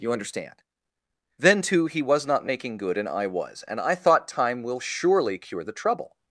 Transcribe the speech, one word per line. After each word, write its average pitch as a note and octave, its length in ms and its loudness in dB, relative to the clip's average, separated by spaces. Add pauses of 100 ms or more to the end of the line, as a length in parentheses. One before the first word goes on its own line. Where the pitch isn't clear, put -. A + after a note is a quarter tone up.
You A2+ 100 -2
understand? G#2 520 -8 (720)
Then, F#3+ 240 6
too, E3+ 240 2
he D#3 160 -4
was C#3+ 240 2
not C#3 180 0
making B2 340 -4
good F#2+ 200 0
and G#2 100 -2
I F#2+ 200 -2
was, E2 400 -6
and A2 120 -6
I C3 140 0
thought F3 340 4
time B2 360 -2
will B2 160 -4
surely D#3 580 2
cure F2 260 -8
the G2+ 80 -8
trouble. G3+ 440 -4 (140)